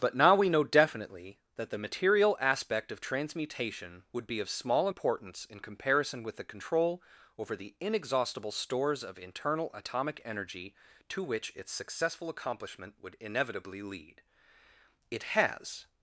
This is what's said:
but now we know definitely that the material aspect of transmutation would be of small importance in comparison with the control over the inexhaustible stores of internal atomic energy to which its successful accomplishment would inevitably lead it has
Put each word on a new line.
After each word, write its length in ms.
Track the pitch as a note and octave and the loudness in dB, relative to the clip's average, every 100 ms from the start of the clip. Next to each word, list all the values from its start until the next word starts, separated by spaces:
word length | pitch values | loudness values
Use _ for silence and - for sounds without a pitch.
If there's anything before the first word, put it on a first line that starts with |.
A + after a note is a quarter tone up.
but 140 | B2 | 0
now 180 | B2+ D#3 | 6 8
we 160 | G3 G3 | 8 6
know 140 | D#3 | 4
definitely 720 | C3+ D3 D3+ A2 G#2 F#2 F#2 - _ - | 8 8 8 2 -10 -10 -14 -18 _ -10
that 120 | A2 | -6
the 80 | G#2+ | -6
material 580 | G#2 - F#3 G#3 G#3 - | -6 0 4 6 6 6
aspect 500 | C3+ C3+ - A2 - | 2 2 0 -2 -2
of 80 | G#2 | -10
transmutation 1000 | - C3 D3+ E3 D3+ - A#2 - F2+ F2 _ | -4 -4 -4 -6 -6 -4 -6 -6 -12 -16 _
would 140 | B2 | -8
be 140 | A2+ A2+ | -4 -4
of 100 | G2 | -2
small 400 | - B2 B2+ F#3+ | -4 2 2 2
importance 580 | F#3 C3+ A2 F#2+ - - | 0 0 0 -4 -14 -14
in 120 | G#2 | -14
comparison 640 | - G2+ C3+ C#3 C#3+ B2+ | -14 -6 2 2 2 -6
with 140 | A2+ - | -8 -8
the 80 | |
control 580 | G2 G#2 - E3 E3+ F3 _ - - - | -12 -12 0 2 2 0 _ -20 -20 -10
over 200 | G#2+ G2+ | -6 -6
the 180 | G2+ _ | -8 _
inexhaustible 720 | G3 A3 A#2+ C3 A#2+ - G#2 | -4 -2 2 2 2 -2 -6
stores 500 | - - B2+ C#3+ C#3 | -6 -2 0 0 -2
of 160 | G#2 F#2+ | -6 -12
internal 520 | F#2 - D3 D#3+ E3 | -14 -6 -2 -2 -4
atomic 460 | B2 - B2 C#3+ D3 | -8 -4 -2 -2 -4
energy 520 | A#2 G#2+ F#2+ F#2 F#2 _ - - _ | -6 -6 -6 -10 -12 _ -20 -20 _
to 140 | - | -6
which 320 | E3+ A2 - - | -2 -2 -4 -12
its 160 | - | -8
successful 560 | - - - E3 - E3 | -8 -6 -2 -2 -2 -8
accomplishment 680 | - C3+ A2+ G2+ - F#2+ _ | -6 -4 -4 -8 -10 -14 _
would 160 | F#2 - | -16 -12
inevitably 600 | G#2+ A2+ B2+ G2 F#2+ G2 | -4 -2 -2 -4 -8 -10
lead 400 | G2+ F#2+ D#2 - _ _ _ _ _ _ _ _ _ | -8 -10 -12 -20 _ _ _ _ _ _ _ _ _
it 240 | A2+ - | -8 0
has 540 | G#3+ E3+ - - - - _ | 2 2 0 -12 -14 -16 _